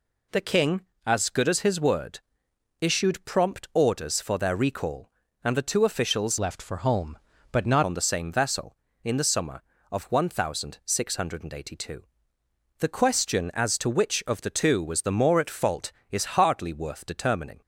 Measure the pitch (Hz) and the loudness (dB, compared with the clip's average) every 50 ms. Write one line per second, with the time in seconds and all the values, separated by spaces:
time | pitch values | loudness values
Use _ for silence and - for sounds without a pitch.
0 | _ _ _ _ _ _ - 196 - - - 180 147 147 180 185 - _ _ _ | _ _ _ _ _ _ -4 -4 -2 2 2 4 4 4 0 -2 -4 _ _ _
1 | _ 113 117 107 - - _ 131 123 147 185 - - 202 190 170 151 143 101 80 | _ 0 2 2 0 -2 _ 2 2 2 2 2 2 0 0 2 2 2 2 0
2 | 65 58 - - _ _ _ _ _ _ _ _ _ _ _ _ 160 165 - - | -4 -10 -16 -20 _ _ _ _ _ _ _ _ _ _ _ _ -2 0 0 2
3 | - 190 175 - _ - - 190 175 190 185 - - _ _ 175 151 120 98 - | 2 2 0 0 _ -2 2 2 2 2 0 -10 -18 _ _ 4 4 4 2 0
4 | 80 76 - - - - 104 90 98 92 90 92 131 139 - - - 82 71 67 | -4 -4 -4 -4 -2 -2 -2 0 0 0 0 2 0 0 0 -2 -4 -4 -6 -8
5 | 64 _ _ _ _ _ _ _ _ 117 123 139 139 - - 202 220 214 - - | -14 _ _ _ _ _ _ _ _ -2 -2 -2 -2 0 2 2 2 2 2 0
6 | 123 - - 110 104 117 - 113 101 95 - - - - 101 87 87 131 120 98 | 0 0 0 0 0 0 0 0 -2 -2 -4 -8 -10 -8 -8 -2 0 2 2 2
7 | 82 78 - - _ _ _ _ _ _ - 123 101 113 131 143 151 92 90 85 | 0 -4 -10 -16 _ _ _ _ _ _ -2 0 2 4 4 4 4 2 0 -2
8 | - - 101 87 85 82 82 123 139 131 - - - - _ _ _ _ _ _ | -2 -2 -2 -2 -4 -2 0 0 0 0 -2 -6 -8 -12 _ _ _ _ _ _
9 | _ 117 117 135 147 - - 104 90 73 65 - _ _ _ _ _ _ 98 98 | _ -4 -2 0 0 0 0 0 -2 -4 -10 -14 _ _ _ _ _ _ -6 -6
10 | - - 120 135 165 180 - - 87 78 78 - - 73 - - _ - - - | -4 0 0 0 0 0 -2 -2 -2 -2 -2 -6 -8 -8 -12 -14 _ -4 -2 -2
11 | - - - - 92 82 85 80 80 78 73 73 71 - 87 - - - 80 67 | -2 -4 -4 -4 -4 -4 -6 -8 -8 -10 -10 -10 -10 -12 -12 -12 -10 -10 -10 -12
12 | _ _ _ _ _ _ _ _ _ _ _ _ _ _ _ _ - 156 - - | _ _ _ _ _ _ _ _ _ _ _ _ _ _ _ _ -4 -4 2 2
13 | 247 262 247 - - - - 95 85 85 - - 120 110 - - - 120 120 165 | 2 4 4 0 -2 0 0 0 0 -2 -2 -2 0 0 0 0 0 0 2 0
14 | 208 - - - - - 117 - - 101 _ - - 156 135 95 82 76 82 - | 0 0 -2 -4 -2 -2 -4 -2 -4 -4 _ 2 2 4 2 2 0 -2 -4 -2
15 | - 98 98 107 127 156 175 165 151 - - - - 107 87 67 - - _ _ | 0 0 2 4 4 4 4 4 2 -2 -4 0 0 0 0 -2 -6 -12 _ _
16 | _ _ - 101 - - - - 175 165 - - 90 85 78 73 80 78 71 - | _ _ -4 -4 -4 0 4 4 4 4 4 0 -4 -6 -6 -6 -6 -8 -8 -10
17 | - - 85 - - 131 113 87 78 65 50 - _ | -10 -10 -10 -2 0 0 0 0 -4 -12 -14 -18 _